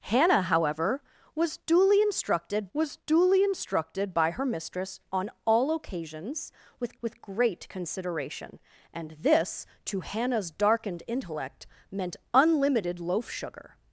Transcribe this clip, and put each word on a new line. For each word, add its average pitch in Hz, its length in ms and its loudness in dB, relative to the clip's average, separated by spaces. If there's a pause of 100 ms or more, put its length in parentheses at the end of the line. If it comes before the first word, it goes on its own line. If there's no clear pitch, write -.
Hannah, 262 400 4
however, 165 600 0 (340)
was 320 220 -2
duly 392 440 4
instructed 208 720 -2
was 302 240 -2
duly 370 460 4
instructed 196 680 -2
by 165 200 2
her 254 120 -4
mistress 185 560 -4 (120)
on 190 160 -2 (160)
all 254 300 2
occasions 175 760 -8 (280)
with - 220 -6
with - 200 -8
great 202 480 -2
consideration, 170 920 -6 (320)
and 160 260 -10
this - 480 2 (200)
to 190 140 -2
Hannah's 220 500 -2
darkened 202 560 0
intellect 165 600 -6 (240)
meant 185 260 -4 (160)
unlimited 269 680 4
loaf 180 280 -2
sugar. - 500 -12 (140)